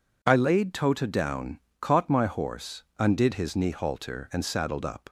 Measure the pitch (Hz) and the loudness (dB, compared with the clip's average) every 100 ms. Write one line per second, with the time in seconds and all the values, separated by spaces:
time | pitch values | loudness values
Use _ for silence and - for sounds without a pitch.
0 | _ _ - 127 135 185 202 - 143 139 | _ _ 4 4 6 2 0 0 0 0
1 | 117 95 73 69 64 60 _ _ - 151 | 0 -2 -2 -4 -6 -10 _ _ 2 2
2 | - 135 110 - 69 58 - - _ - | 4 2 2 -2 -6 -6 -12 -16 _ 0
3 | 107 95 127 98 82 98 90 80 82 65 | 2 4 2 2 -2 0 0 -2 -6 -6
4 | - 64 - 87 87 98 80 73 73 - | -8 -10 -6 -4 -2 -2 -2 -4 -6 -10
5 | - | -16